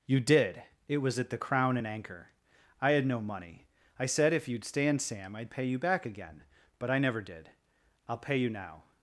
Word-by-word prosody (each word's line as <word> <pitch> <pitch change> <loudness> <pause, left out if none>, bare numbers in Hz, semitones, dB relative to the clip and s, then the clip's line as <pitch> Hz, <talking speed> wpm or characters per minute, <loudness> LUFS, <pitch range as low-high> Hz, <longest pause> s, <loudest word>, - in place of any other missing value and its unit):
"You 135 0 +4
did. 150 +5 +5 0.2
It 145 - 0
was 130 -3 0
at 125 -1 -3
the 120 - -4
'Crown 130 0 +2
and 120 -2 -2
Anchor.' 100 -6 -10 0.5
I 135 +2 +5
had 145 -2 +4
no 125 -3 0
money. 95 -6 -10 0.3
I 125 - -1
said 150 +4 +4
if 160 -5 0
you'd 120 -4 -5
stand 145 +1 +1
Sam 105 -6 -6
I'd 115 +1 -10
pay 130 -1 -4
you 130 0 -1
back 180 +1 +1
again; 95 -9 -12 0.3
but 120 0 -5
I 135 +1 +3
never 130 -5 +1
did. 80 -5 -16 0.6
I'll 115 0 -5
pay 140 +3 -1
you 125 -1 +2
now." 105 -4 -10
125 Hz, 215 wpm, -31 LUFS, 105-135 Hz, 0.6 s, did